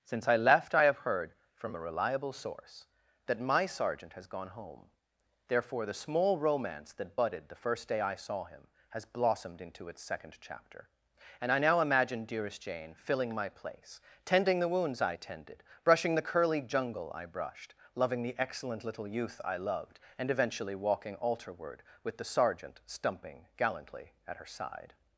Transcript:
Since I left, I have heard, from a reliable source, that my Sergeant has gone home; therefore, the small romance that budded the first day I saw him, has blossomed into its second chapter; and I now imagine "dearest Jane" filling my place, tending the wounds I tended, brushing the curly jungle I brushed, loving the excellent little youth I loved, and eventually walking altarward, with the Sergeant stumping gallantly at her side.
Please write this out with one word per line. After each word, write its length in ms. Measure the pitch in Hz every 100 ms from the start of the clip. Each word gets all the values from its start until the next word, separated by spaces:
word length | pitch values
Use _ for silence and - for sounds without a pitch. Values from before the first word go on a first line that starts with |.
Since 240 | - 117 120
I 80 |
left, 380 | 117 120 151 -
I 120 | 160
have 140 | 147 135
heard, 340 | 127 98 80 _ _
from 220 | _ 110
a 40 | 87
reliable 540 | 82 82 110 135 139
source, 540 | - 104 - - - - _ _ _ -
that 120 | 113
my 260 | 127 151
Sergeant 480 | 185 - 107 73 85
has 120 | - 95
gone 220 | 95 92
home; 400 | 110 95 64 50 _ _ _ _ _ _
therefore, 380 | 123 - 123
the 80 | 107
small 440 | 104 - 156 190 175
romance 540 | 151 147 104 76 76
that 240 | - 90
budded 340 | - 117 85 73
the 80 | 85
first 320 | 120 117 -
day 120 | 110
I 140 | 98
saw 300 | 95 - 101
him, 240 | 92 69 - _ _
has 140 | 110
blossomed 560 | - 120 120 107 90 85
into 260 | 87 - 87
its 140 | 85
second 380 | - 85 80 -
chapter; 480 | - 60 _ - - _ _ _ - -
and 100 | 123
I 80 | 135
now 220 | 151 170
imagine 440 | 151 135 123 120
"dearest 360 | 110 113 104 -
Jane" 340 | - 85 80
filling 400 | 80 - 135 120
my 140 | 110 98
place, 500 | - - - - - - -
tending 360 | - 185 190 180
the 100 | 175
wounds 300 | 180 170 123
I 160 | 98 85
tended, 480 | - 82 76 - _ -
brushing 320 | - 165 175
the 80 | 160
curly 380 | 151 175 170 156
jungle 500 | 120 135 127 101 80
I 120 | 78
brushed, 500 | 85 87 76 - - - - -
loving 260 | 127 123
the 160 | 120 123
excellent 460 | 131 - 131 110
little 220 | 113 110 104
youth 340 | 113 113 -
I 140 | - 92
loved, 420 | 95 90 - - - -
and 140 | 131
eventually 460 | 131 120 - 98 98
walking 400 | 101 98 107 98
altarward, 640 | 120 117 - 82 78 64 - -
with 140 | 113 -
the 60 |
Sergeant 540 | - - 120 90 73 -
stumping 640 | - - 123 92 85 69 - -
gallantly 560 | 117 85 69 - - _ -
at 80 | 90
her 100 | -
side. 480 | - - 50 - _ _